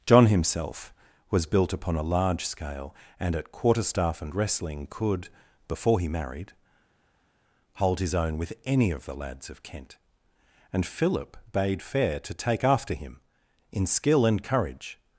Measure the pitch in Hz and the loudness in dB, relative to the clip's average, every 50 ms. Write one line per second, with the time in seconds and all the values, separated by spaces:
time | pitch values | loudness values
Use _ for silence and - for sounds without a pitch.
0 | _ - 120 123 120 104 104 90 82 - - 85 76 - - - - - - _ | _ 8 10 10 10 8 6 4 2 0 -2 -4 -6 -6 -10 -14 -18 -20 -20 _
1 | _ _ _ _ _ _ - 92 80 - - 98 92 82 98 87 - 90 82 80 | _ _ _ _ _ _ -2 -2 0 2 2 2 2 2 0 -4 -2 -2 -2 -2
2 | 78 82 87 90 95 92 87 76 - - - - 80 73 71 69 69 71 - - | 0 0 0 2 2 2 0 -2 -4 -8 -8 -8 -10 -10 -8 -10 -10 -12 -14 -20
3 | - - _ _ 92 87 82 78 - - - - - 120 113 117 104 - - 98 | -20 -20 _ _ -2 -2 -2 -2 -4 -8 -12 0 2 4 4 4 2 -2 0 0
4 | 87 85 78 - - 76 76 98 107 101 - - 87 80 76 73 73 - - - | 0 0 -2 -4 -10 -6 -4 -2 -2 -2 -2 -4 -6 -6 -6 -8 -10 -12 -6 -4
5 | 110 107 98 90 90 - - - _ _ _ _ _ - - - - 117 113 95 | -2 -2 -2 -2 -6 -12 -20 -20 _ _ _ _ _ -8 -8 -2 2 2 2 2
6 | 90 78 80 82 76 64 64 76 95 - - _ _ _ _ _ _ _ _ _ | 0 -2 -2 -4 -4 -6 -8 -12 -12 -14 -18 _ _ _ _ _ _ _ _ _
7 | _ _ _ _ _ _ _ _ _ _ _ _ _ _ _ - 98 92 92 87 | _ _ _ _ _ _ _ _ _ _ _ _ _ _ _ 0 0 0 2 0
8 | 95 82 87 87 82 80 78 78 82 - - _ _ 131 139 131 120 95 78 67 | -2 -2 0 0 0 -2 -2 -4 -6 -8 -8 _ _ 0 2 2 2 2 0 -4
9 | - - 67 69 71 67 64 67 - - 76 - - - - 76 67 _ - _ | -8 -10 -10 -8 -10 -10 -10 -14 -16 -18 -18 -18 -16 -16 -16 -16 -16 _ -20 _
10 | _ _ _ _ _ _ _ _ _ _ _ _ _ _ - 92 87 - - - | _ _ _ _ _ _ _ _ _ _ _ _ _ _ -4 -4 -4 -4 -2 -2
11 | 160 185 190 78 69 - - - - - - 98 98 98 98 90 - - - 135 | 0 0 0 -2 -6 -10 -16 -20 -20 -6 -2 -2 0 0 -2 -4 -6 -6 -2 0
12 | 131 90 76 71 - - 92 - - 120 117 - - 127 139 123 - - 80 - | 0 0 -2 -4 -8 -10 -12 -6 -2 -2 -2 0 2 2 2 2 0 -6 -8 -8
13 | 73 67 62 - _ _ _ _ _ _ _ _ _ _ - 104 95 90 - - | -8 -14 -16 -20 _ _ _ _ _ _ _ _ _ _ -2 -2 -2 0 -2 -2
14 | - 147 156 143 117 113 110 95 - - 131 127 98 69 65 - - - - _ | 2 2 4 6 6 4 2 2 0 0 0 0 0 -2 -6 -12 -16 -18 -18 _
15 | _ _ _ | _ _ _